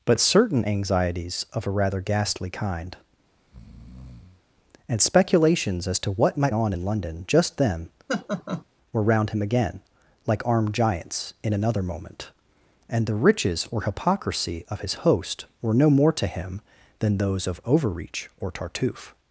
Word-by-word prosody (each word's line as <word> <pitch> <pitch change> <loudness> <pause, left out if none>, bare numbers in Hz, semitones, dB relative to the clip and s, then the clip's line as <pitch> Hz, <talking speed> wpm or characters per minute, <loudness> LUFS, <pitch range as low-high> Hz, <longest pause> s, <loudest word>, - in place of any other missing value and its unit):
But 120 -1 +3
certain 185 - +5
anxieties 90 -3 -1
of 115 -3 -5
a - - -1
rather 95 -1 0
ghastly 105 -2 -1
kind, 90 -2 -6 1.9
and 110 - -2
speculations 160 - +4
as 90 0 +1
to 105 - -2
what 95 - +2
might 140 -4 +2
on 110 -2 +1
in 90 -2 -4
London 95 -4 -4
just 165 +3 +3
then, 90 -12 0 1.0
were 110 - +1
round 110 -1 +3
him 110 -1 -2
again, 115 +3 -1 0.5
like 110 +1 -1
armed 110 -3 +1
giants, 110 -8 -1
in 110 - 0
another 105 0 0
moment, 90 -2 -9 0.6
and 115 -1 0
the 110 - -1
riches 105 - +3
or - - -4
hypocrisy 85 0 -2
of - - -7
his - - -3
host - - 0 0.2
were 110 -2 0
no 145 +6 +6
more 145 +2 +6
to 160 - -2
him 95 +2 -8 0.4
than 105 -2 +1
those 95 -2 -1
of 90 -1 -5
Overreach 115 - -1
or - - -5
Tartuffe. - - -6
105 Hz, 150 wpm, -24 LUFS, 95-115 Hz, 1.9 s, no